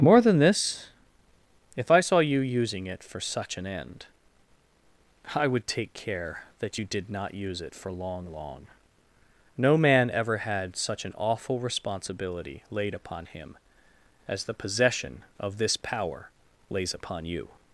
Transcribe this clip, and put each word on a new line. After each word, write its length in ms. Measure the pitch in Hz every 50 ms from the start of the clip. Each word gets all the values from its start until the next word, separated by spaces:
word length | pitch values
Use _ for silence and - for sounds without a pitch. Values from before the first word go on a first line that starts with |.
"More 180 | - 151 208 247
than 200 | 233 233 196 151
this, 480 | 143 180 214 - - - - - - - _ _ _ _ _ _ _ _ _ _ _ _ _ _ _ _ -
if 160 | - 120 -
I 100 | 165 180
saw 220 | 180 - 190 175
you 180 | 160 147 139 139
using 480 | 135 127 123 120 120 110 104 92 95
it 160 | 92 90 -
for 160 | - - - 101
such 380 | - - - 117 104 - -
an 100 | - 92
end, 400 | 95 98 87 65 - - - - _ _ _ _ _ _ _ _ _ _ _ _ _ _ _ _ _ _ _ _ _ _ _ - - -
I 140 | 147 147 139
would 200 | 127 120 -
take 280 | - - 127 110 - _
care 480 | - - 117 98 90 87 80 76 - - - _ _
that 180 | - 101 -
you 80 | - 107
did 240 | 95 - 104 90 107
not 240 | 101 98 98 90
use 280 | - 98 98 98 90 85
it 120 | 82 71
for 200 | - - - 95
long 340 | 92 90 90 92 92 90 90
long. 400 | 87 80 76 76 71 67 69 71 - - _ _ _ _ _ _ _ _ _ _ _ _ _ _ _ _
No 200 | - 123 135 151
man 340 | 160 156 143 135 127 123 120
ever 280 | 82 107 113 117 113 101
had 380 | - 110 104 98 95 92 -
such 280 | - - - 110 - -
an 80 | 95 -
awful 440 | - 98 110 117 110 - - 131 120
responsibility 1000 | 123 120 - - - 104 101 95 - - 95 92 98 92 87 87 80 71 67 - _ _
laid 220 | 104 104 104 104
upon 340 | - 87 _ - 82 85 82
him 300 | - - 85 73 71 - - _ _ _ _ _ _ _ _ _ _ _ _ _
as 180 | - 101 98 -
the 100 | - 110
possession 680 | - - 101 98 113 123 123 - - - 67 62 - - _ _ -
of 200 | - 101 98 107
this 180 | 113 104 -
power 560 | - - - 127 113 98 82 69 65 65 - _ _ _ _ _ _ _ _
lays 240 | 104 95 92 85
upon 320 | - - - - 92 85 80
you. 300 | 85 85 78 53 - - _ _ _